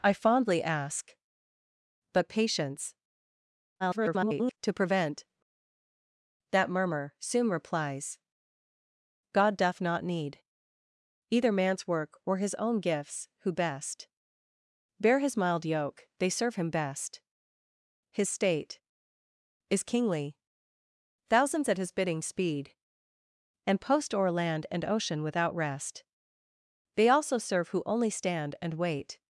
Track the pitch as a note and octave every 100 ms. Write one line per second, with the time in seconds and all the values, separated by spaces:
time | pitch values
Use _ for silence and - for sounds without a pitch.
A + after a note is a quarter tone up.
0 | G3+ G3 A3 B3 A#3 E3+ - D3+ C#3+ -
1 | - _ _ _ _ _ _ _ _ _
2 | _ F#3 F3 A3 A3+ - C#3+ C#3 - _
3 | _ _ _ _ _ _ _ _ F#3 G3
4 | G#3 F#3 G#3 C#3+ B3 - - - F#3 F#3+
5 | D#3 D3+ - _ _ _ _ _ _ _
6 | _ _ _ _ _ F#3+ F#3+ F3+ F#3 D3+
7 | C#3+ _ - A#3+ A#3+ E3+ - E3 D3 C3+
8 | - - _ _ _ _ _ _ _ _
9 | _ _ _ G3+ G#3 G3 F3+ - F3 E3+
10 | F3 E3+ C#3+ - _ _ _ _ _ _
11 | _ _ _ A#3 A#3+ G3 F#3 F#3+ - E3
12 | D3+ - - F#3+ G3+ - A3 A#3 F3 D3+
13 | D3 - - _ G3 F3 E3+ C#3 - -
14 | - _ _ _ _ _ _ _ _ _
15 | G#3+ C4+ C#4 - F3+ E3+ D#3+ D#3 C#3+ -
16 | - _ F#3 - A#3+ G#3 E3 D#3+ D3 C3+
17 | - - _ _ _ _ _ _ _ _
18 | _ - G3+ - G3 D#3 - - _ _
19 | _ _ _ _ _ _ _ G3 - A#3+
20 | A#3 D#3+ C#3+ - _ _ _ _ _ _
21 | _ _ _ A3+ C#4 D#4+ C4+ F#3 F3+ -
22 | F#3 D#3+ - - F3+ D3 C#3+ _ _ _
23 | _ _ _ _ _ _ - G3 - D4
24 | - G#3 F#3 F3 E3+ D#3 - F3 E3+ G#3+
25 | - D3+ D#3 E3+ E3+ E3+ D3+ C#3 - -
26 | _ _ _ _ _ _ _ _ _ -
27 | A3+ C#4+ D4+ A#3+ - F#3 E3 F3+ - A3+
28 | A3+ - F#3 E3+ D3 - E3+ D#3+ F3 C#3+
29 | - - _